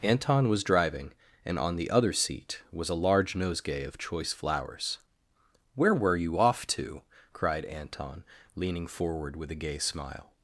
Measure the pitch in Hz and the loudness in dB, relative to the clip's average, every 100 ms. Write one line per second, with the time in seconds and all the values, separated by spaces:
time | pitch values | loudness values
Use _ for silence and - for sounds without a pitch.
0 | 101 123 - 139 127 104 - 90 82 69 | 4 2 4 4 4 2 4 4 4 -2
1 | 71 _ _ _ - 90 82 85 - 117 | -10 _ _ _ -4 -2 0 -2 2 4
2 | 110 82 - 69 - - - 85 82 85 | 4 0 -2 -4 -10 -14 -10 -8 -4 0
3 | 92 98 95 92 92 82 - 71 69 - | 4 4 4 -2 -2 -2 -4 -6 -6 -10
4 | - 85 76 - 73 73 67 - - - | -8 -6 -6 -4 -2 -2 -4 -8 -8 -8
5 | _ _ _ _ _ _ _ 127 190 175 | _ _ _ _ _ _ _ 2 4 4
6 | 98 87 82 85 117 127 - - - 73 | 2 2 0 4 4 4 -4 -6 -6 -10
7 | _ - _ - 85 78 - 78 73 - | _ -20 _ -2 0 0 -4 -10 -10 -10
8 | 71 71 - - - - 92 87 82 - | -10 -10 -16 -20 -16 -4 -2 -2 -6 -4
9 | 85 82 73 76 78 80 76 73 - 78 | -2 -2 -6 -8 -8 -6 -6 -4 -6 -6
10 | 69 - - _ | -10 -12 -16 _